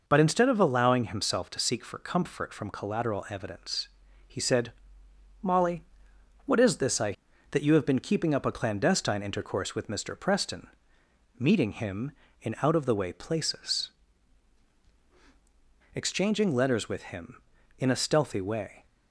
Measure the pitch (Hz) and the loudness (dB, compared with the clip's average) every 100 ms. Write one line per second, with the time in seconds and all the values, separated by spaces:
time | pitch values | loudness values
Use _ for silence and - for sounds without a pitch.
0 | _ 143 156 - 254 220 170 123 123 127 | _ 6 6 6 4 4 4 6 6 4
1 | 110 107 - 98 - - - 120 - - | 0 -4 -2 -4 -6 -4 -2 -2 -6 -14
2 | - 180 170 - - - 104 - 101 107 | -4 -2 -2 -6 -10 -8 -10 -8 -6 -4
3 | 120 101 - 101 95 85 - - - _ | -2 -4 -6 -10 -10 -12 -8 -8 -8 _
4 | - - - - - 123 117 - - - | -20 -20 -14 -6 0 0 0 -14 -20 -20
5 | - - - - 185 180 175 170 - - | -20 -20 -20 -6 0 2 2 -2 -12 -20
6 | - - _ _ - 202 247 156 131 - | -20 -20 _ _ 0 4 4 4 -2 0
7 | 107 95 _ _ _ 143 147 156 135 131 | -2 -4 _ _ _ 0 4 4 4 0
8 | - 196 170 135 120 - 117 101 143 190 | 2 0 2 2 0 -2 -2 2 2 2
9 | - 104 101 101 - 104 90 110 - 101 | 0 -2 -4 -8 -4 -4 -4 -6 -6 -8
10 | - - - 196 - 87 - _ _ _ | -8 -6 0 0 -2 -8 -14 _ _ _
11 | _ _ _ _ 127 202 110 - 107 95 | _ _ _ _ 2 2 0 -2 -6 -4
12 | 135 - _ _ 117 110 143 165 127 104 | -8 -12 _ _ -8 -2 0 0 0 -2
13 | 90 - - 160 - - - - - _ | -2 -8 -6 -4 -4 -8 -8 -6 -6 _
14 | _ _ _ _ _ _ _ _ _ _ | _ _ _ _ _ _ _ _ _ _
15 | _ _ - _ _ _ _ _ _ 139 | _ _ -20 _ _ _ _ _ _ -6
16 | - - 196 208 208 123 131 113 - 95 | -6 -2 0 2 2 2 2 2 -2 -8
17 | - 90 85 - _ _ _ _ 127 123 | -8 -12 -12 -20 _ _ _ _ -2 0
18 | - 156 143 104 92 110 95 - _ _ | 2 2 2 -4 -4 -6 -8 -14 _ _
19 | _ | _